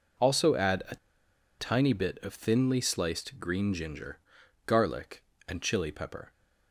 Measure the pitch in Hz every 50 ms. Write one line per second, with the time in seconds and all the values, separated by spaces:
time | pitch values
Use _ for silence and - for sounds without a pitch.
0 | _ _ _ _ 120 135 135 - - 160 - - 98 95 95 92 - - - -
1 | _ _ _ _ _ _ _ _ _ _ _ _ - - 113 123 139 139 117 95
2 | 95 87 - - - 95 - - - - 110 123 131 131 127 127 123 - - -
3 | 87 82 85 - - - - - - 87 87 95 101 101 95 82 80 78 73 71
4 | - - 71 - _ _ - - - _ _ _ _ - 113 113 110 85 58 65
5 | - _ - - _ _ _ _ _ - 87 85 - - - 101 82 76 - -
6 | 78 73 - - - - _ _ _ _ _ _ _ _